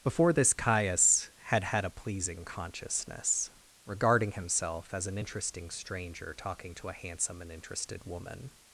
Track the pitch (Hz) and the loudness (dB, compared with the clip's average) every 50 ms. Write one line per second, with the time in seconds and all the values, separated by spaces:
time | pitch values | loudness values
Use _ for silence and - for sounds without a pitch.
0 | _ 131 - - 165 170 160 156 131 - - - - 120 113 107 107 95 90 - | _ 0 4 6 6 6 8 6 6 6 4 4 4 4 4 6 4 4 4 6
1 | - - - - - - - - - - 123 110 95 - - 107 95 90 - - | 8 8 8 6 4 -2 -16 -18 0 2 2 2 4 2 0 0 0 0 -6 -6
2 | - 113 101 98 87 87 82 85 85 - - - 85 85 - - - - - - | -6 -4 -4 -2 -4 -4 -6 -8 -10 -10 -8 -8 -8 -8 -8 -10 -8 -4 -4 -4
3 | - - 92 92 - - - - 151 - - - - - - - - 107 101 101 | -4 -4 -10 -4 0 0 0 0 0 -4 -8 -20 -20 -20 -20 -20 -10 -8 -2 2
4 | 123 113 120 117 110 101 - 101 90 87 - - 92 82 82 82 - - - 95 | 4 6 6 6 4 2 -2 -6 -4 0 0 0 0 -2 -4 -6 -8 -6 -6 -4
5 | 92 95 95 101 104 - - 104 - - - 87 87 85 - - - - 101 92 | -4 -4 -4 -4 -6 -4 -6 -6 -6 -6 -6 -8 -10 -10 -10 -12 -8 -8 -8 -8
6 | 90 85 85 - 92 82 78 - - 98 90 - - 90 85 - - 95 - - | -8 -8 -10 -10 -10 -10 -10 -8 -6 -8 -8 -6 -10 -12 -12 -8 -10 -10 -10 -8
7 | - 87 85 82 - - 87 87 87 85 82 82 - - - - - - 98 92 | -10 -10 -4 -4 -4 -4 -4 -10 -12 -12 -12 -14 -12 -10 -8 -8 -8 -8 -10 -12
8 | - 92 87 87 92 - - 95 - 135 - - - - | -10 -10 -10 -8 -8 -10 -12 -12 -12 -14 -16 -18 -20 -20